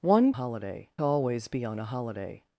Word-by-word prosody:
"One 220 Hz, +10 st, +7 dB
holiday 115 Hz, -, -6 dB
always 125 Hz, -5 st, +1 dB
be 130 Hz, -3 st, -3 dB
on 110 Hz, -1 st, -5 dB
a 110 Hz, -, -6 dB
holiday." 115 Hz, -5 st, -7 dB
120 Hz, 160 wpm, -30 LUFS, 110-145 Hz, -, One